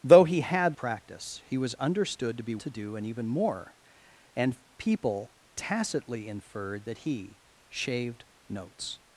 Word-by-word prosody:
Though 175 +2 +15
he 170 -1 +2
had 175 -1 +3
practice, 120 -7 -6
he 130 - -2
was 130 -1 0
understood 135 - 0
to 120 - -7
be 115 -1 -4
to 110 +8 -7
do 110 -3 -8
and 105 0 -5
even 115 0 -4
more, 190 - 0 0.6
and 125 0 +2 0.2
people 215 - 0 0.2
tacitly 150 - -2
inferred 100 0 -8
that 115 -1 -7
he 110 -9 -5 0.3
"shaved 120 -2 -3 0.2
notes." - - -7
120 Hz, 145 wpm, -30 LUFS, 110-160 Hz, 0.6 s, Though